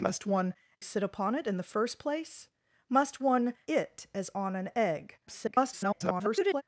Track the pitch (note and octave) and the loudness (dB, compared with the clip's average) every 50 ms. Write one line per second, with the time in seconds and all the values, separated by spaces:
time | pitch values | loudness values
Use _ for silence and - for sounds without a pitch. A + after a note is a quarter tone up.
0 | - F#3 F#3+ - - G3+ G3 F#3+ F#3 F#3 - _ _ _ _ _ - - - G#3+ | 2 2 0 0 -2 0 0 2 2 0 -2 _ _ _ _ _ -14 -4 -2 -2
1 | G3+ G3 - - G3 G3+ A#3+ D#4+ - A3 G3 F3+ F3 - - G#3+ A3+ A#3 - _ | -2 -2 -2 -2 -2 0 0 -2 -2 -2 -4 -4 -6 -4 -2 -2 -2 -2 -4 _
2 | - D4 D4 D#4+ D#4+ - - - - _ _ _ _ _ _ _ _ _ B3 C4+ | -4 -4 -4 -4 -4 -8 -14 -18 -20 _ _ _ _ _ _ _ _ _ 4 4
3 | C#4+ C#4 - - C4+ C4+ B3+ B3 A#3+ B3 A#3+ _ _ - D#4+ B3+ E3 - _ - | 4 4 -2 0 2 4 4 4 4 0 -2 _ _ 0 2 2 0 0 _ -20
4 | - _ - G3 F#3 - - G3 G3 F#3+ F#3 F#3+ F#3 F#3 - A#3+ A3 F3+ D#3 C#3+ | -20 _ -6 -6 -6 -4 -4 -4 -4 -2 -2 -4 -6 -2 0 2 2 2 0 -2
5 | C#3 - - _ _ - - - - A3 - - - C4 - - - G3 G3+ _ | -6 -14 -20 _ _ -18 -16 -8 -8 0 2 2 2 2 -2 -2 -2 -2 0 _
6 | F3+ F#3 F#3 F3+ G3+ G#3+ A3+ - F4+ G4 F4 C#4 - | 0 0 0 2 0 2 2 4 2 2 2 2 -2